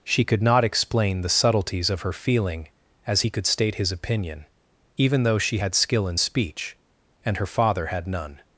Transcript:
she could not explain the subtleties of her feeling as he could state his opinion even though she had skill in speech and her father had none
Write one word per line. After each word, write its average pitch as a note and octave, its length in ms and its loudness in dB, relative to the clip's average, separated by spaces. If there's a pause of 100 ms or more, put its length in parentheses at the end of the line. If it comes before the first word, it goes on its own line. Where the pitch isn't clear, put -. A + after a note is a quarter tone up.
she - 200 0
could A2 180 2
not A#2 220 6
explain G2+ 580 0
the F2 80 -2
subtleties G2+ 600 2
of F#2+ 120 -2
her F2+ 120 -4
feeling F#2 560 -2 (360)
as G#2 160 0
he A#2 100 0
could G#2 180 -4
state A2 280 0
his F#2+ 160 -2
opinion F2+ 540 -6 (520)
even C3+ 260 2
though A2 160 4
she G#2 200 -2
had G2 180 -2
skill G#2 340 2
in E2+ 100 -4
speech - 600 -4 (480)
and G#2 140 -2
her G2+ 80 -2
father G2 400 0
had F2+ 200 -6
none D#2+ 340 -6 (180)